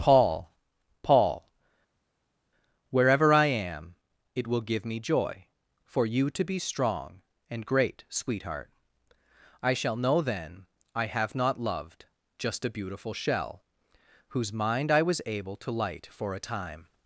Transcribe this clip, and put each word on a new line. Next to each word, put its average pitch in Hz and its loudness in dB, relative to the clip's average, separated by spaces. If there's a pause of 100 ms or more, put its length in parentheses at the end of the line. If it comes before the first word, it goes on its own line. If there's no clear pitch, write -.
Paul 101 4 (520)
paul, 107 4 (1400)
wherever 135 6
I 151 6
am, 87 -4 (400)
it 120 -2
will 117 0
give 110 -4
me 113 -6
joy 117 -2 (360)
for 123 0
you 127 2
to 175 -2
be 185 -4
strong 98 -4 (260)
and 110 -8
great, 131 0
sweetheart. 80 -6 (920)
I 131 0
shall 120 -2
know 131 2
then 92 -6 (280)
I 113 -2
have 110 -4
not 127 -2
loved 85 -6 (320)
just - -4
a 113 -6
beautiful 98 -8
shell, 98 -4 (680)
whose 110 -4
mind 117 -2
I 151 6
was 170 0
able 101 -6
to - -8
light 104 -4
for 101 -6
a 95 -8
time. 85 -10 (160)